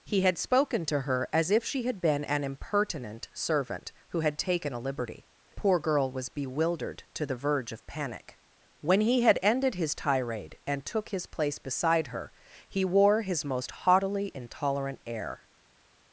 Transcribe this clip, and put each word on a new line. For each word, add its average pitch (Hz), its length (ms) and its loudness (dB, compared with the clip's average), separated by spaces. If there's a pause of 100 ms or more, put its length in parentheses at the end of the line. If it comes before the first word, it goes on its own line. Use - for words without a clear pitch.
He 196 180 0
had 185 160 2
spoken 254 480 2
to 147 160 0
her 127 300 0
as 160 200 2
if 220 120 4
she 262 200 -4
had 226 180 -4
been 147 220 2
an 147 200 -2
impertinent 135 880 -4
servant 135 580 -2 (180)
who 170 120 -2
had 151 160 0
taken 170 360 -2
a 120 60 -6
liberty. 131 480 -6 (220)
Poor 185 300 2
girl 143 320 2
was 131 160 -6
bewildered 139 760 -2 (100)
to 151 120 -4
the 131 100 -2
verge 135 360 -2
of 110 140 -12
panic. 135 520 -8 (420)
When 180 200 4
he 233 220 4
had 214 200 6
ended 254 320 2
his 175 200 -2
tirade 117 720 -2
and 143 200 -2
took - 240 -4
his 185 160 -4
place 147 340 -2
beside 160 480 0
her 110 240 -8 (360)
he 190 160 0
wore 202 380 6
his 185 220 -4
most 131 260 -2 (120)
haughtily 196 520 2
intolerant 135 720 -4
air. 104 420 -6 (640)